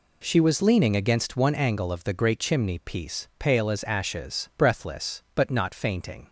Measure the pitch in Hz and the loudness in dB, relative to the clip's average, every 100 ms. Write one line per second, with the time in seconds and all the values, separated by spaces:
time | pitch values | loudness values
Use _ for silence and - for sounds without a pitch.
0 | _ _ - 170 160 151 202 240 120 101 | _ _ 0 4 4 4 4 4 4 2
1 | 101 117 - 123 135 147 131 101 90 87 | 2 0 0 0 0 2 0 0 -2 -4
2 | - 92 113 113 - 151 101 85 - 98 | -4 0 0 2 0 0 0 -4 -6 -8
3 | 76 - - _ 151 123 107 104 - 104 | -8 -10 -12 _ 0 2 2 -2 -2 -4
4 | 95 87 65 - - - 143 107 87 69 | -4 -8 -8 -10 -10 2 2 2 -8 -8
5 | - - _ - 135 127 92 - 113 92 | -10 -10 _ -2 0 0 -2 -4 -4 -4
6 | - 60 - | -8 -14 -16